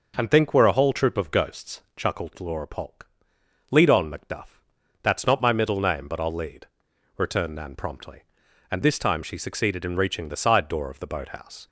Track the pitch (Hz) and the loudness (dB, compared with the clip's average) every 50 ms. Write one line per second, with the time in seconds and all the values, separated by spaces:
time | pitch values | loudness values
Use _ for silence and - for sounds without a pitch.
0 | _ _ - - 117 107 - 156 156 - - 139 117 101 90 131 139 139 123 - | _ _ -4 -4 0 4 4 4 4 6 4 6 6 6 6 4 2 2 2 2
1 | - 123 - 107 90 - - 101 78 65 - - - - - - _ _ _ - | 0 0 2 0 -4 0 0 0 0 0 -6 -16 -16 -16 -16 -16 _ _ _ -4
2 | - 104 87 - 90 80 _ - 92 85 82 78 76 - - - 78 - _ _ | -4 -4 -2 -2 -10 -10 _ -10 -8 -6 -6 -6 -6 -8 -8 -10 -10 -10 _ _
3 | - _ _ _ _ _ _ _ _ _ _ _ _ _ - - 180 151 127 101 | -20 _ _ _ _ _ _ _ _ _ _ _ _ _ 4 6 6 8 6 4
4 | 82 78 73 - _ _ - 76 - - _ _ _ _ _ _ _ _ _ _ | 4 -2 -8 -12 _ _ -12 -12 -12 -20 _ _ _ _ _ _ _ _ _ _
5 | - 107 95 - - 131 131 135 123 120 117 110 110 104 104 98 98 92 82 71 | 0 0 0 2 2 0 2 4 2 2 2 2 0 0 0 0 2 0 0 -2
6 | 71 69 82 78 80 82 82 85 82 73 - - - _ _ _ _ _ _ _ | -4 -8 -6 -4 -4 -4 -2 -4 -6 -8 -10 -16 -20 _ _ _ _ _ _ _
7 | _ _ _ - 92 - - 101 85 78 78 78 76 69 67 - - 85 69 - | _ _ _ -4 -4 -2 -2 -4 -4 -4 -6 -10 -10 -12 -10 -8 -8 -8 -8 -10
8 | - - - - _ _ _ _ _ _ _ _ _ _ 98 92 104 151 147 - | -16 -18 -18 -20 _ _ _ _ _ _ _ _ _ _ -4 2 2 2 0 2
9 | - 110 85 78 78 - - 85 - 101 - - 117 104 90 87 87 90 90 90 | 0 0 0 0 -4 -8 -10 -10 -10 -10 -4 -2 -2 -2 -2 -2 -6 -4 0 0
10 | 98 95 - - 85 76 73 - - 113 117 104 82 76 82 78 71 67 69 _ | 0 0 -2 -6 -8 -8 -8 -2 2 4 4 4 2 0 -6 -6 -4 -8 -8 _
11 | - 71 80 71 67 - - 60 58 - - - - _ | -8 -8 -8 -8 -8 -10 -14 -16 -16 -20 -20 -20 -20 _